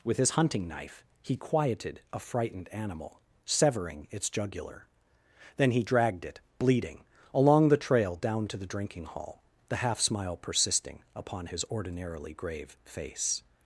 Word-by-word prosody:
With 115 -1 -1
his 130 -1 +5
hunting 140 - +1
knife 75 -3 -12 0.2
he 130 - -3
quieted 150 -7 -1
a - - -7
frightened 115 -7 -4
animal, 100 -6 -9 0.2
severing 85 - +2
its 105 - -2
jugular; 100 -4 -7 0.7
then 135 -3 +5
he 120 0 +2
dragged 115 -7 +2
it, - - -12 0.2
bleeding, 125 -1 +1 0.3
along 145 +3 +8
the 145 - +8
trail 110 -12 +2
down 110 +4 -2
to - - -7
the 95 - -9
drinking 100 -3 -8
hall, 75 - -12 0.3
the - - -2
half - - -1
smile 95 -5 +1
persisting - - +1
upon 90 -1 -9
his 85 0 -3
ordinarily 90 -7 -7
grave - - -9
face. - - -3
105 Hz, 150 wpm, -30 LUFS, 90-125 Hz, 0.7 s, along